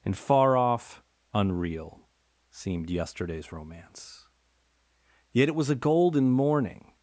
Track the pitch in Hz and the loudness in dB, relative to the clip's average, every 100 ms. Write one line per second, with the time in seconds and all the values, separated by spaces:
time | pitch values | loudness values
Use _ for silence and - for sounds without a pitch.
0 | 101 95 - 139 135 127 123 117 - - | -4 -6 2 4 4 4 2 0 -6 -20
1 | _ _ _ 107 98 87 87 80 80 - | _ _ _ -2 0 -2 -4 -6 -12 -18
2 | _ _ _ _ _ - 98 85 82 87 | _ _ _ _ _ -12 -8 -6 -4 -4
3 | 82 - 87 80 76 82 78 85 90 - | -6 -8 -8 -8 -12 -16 -16 -18 -20 -20
4 | - - _ _ _ _ _ _ _ _ | -20 -20 _ _ _ _ _ _ _ _
5 | _ _ _ 120 143 156 139 135 147 160 | _ _ _ 2 2 0 -2 0 2 4
6 | 175 147 131 127 139 151 113 90 - _ | 4 4 2 2 2 0 -2 -8 -20 _